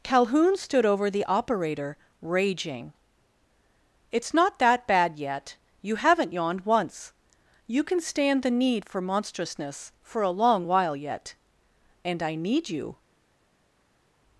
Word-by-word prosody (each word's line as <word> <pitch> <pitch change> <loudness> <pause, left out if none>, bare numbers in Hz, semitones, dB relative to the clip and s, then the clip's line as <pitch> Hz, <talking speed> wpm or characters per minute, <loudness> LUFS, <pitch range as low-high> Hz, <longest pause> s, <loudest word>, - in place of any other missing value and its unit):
Calhoun 280 - +4
stood 265 -8 +1
over 205 -1 +2
the 200 +1 -1
operator, 165 - -2 0.3
raging: 170 - -2 1.2
"It's 235 +6 -3
not 360 +5 +4
that 245 -1 +4
bad 175 -6 +3
yet! 140 -1 -7 0.2
You 215 +3 -4
haven't 310 - +4
yawned 175 +2 -3
once! 225 0 0 0.5
You 260 +6 0
can 360 +1 -1
stand 280 -4 +1
the 260 - 0
need 245 -4 +1
for 195 - -5
monstrousness 180 -6 -5
for 225 -3 -4
a 180 -3 0
long 215 -4 +3
while 180 -4 +2
yet! 145 +1 -9 0.7
And 175 -1 -3
I 155 0 -3
need 240 - -1
you!" - - -7
200 Hz, 130 wpm, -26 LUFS, 170-250 Hz, 1.2 s, Calhoun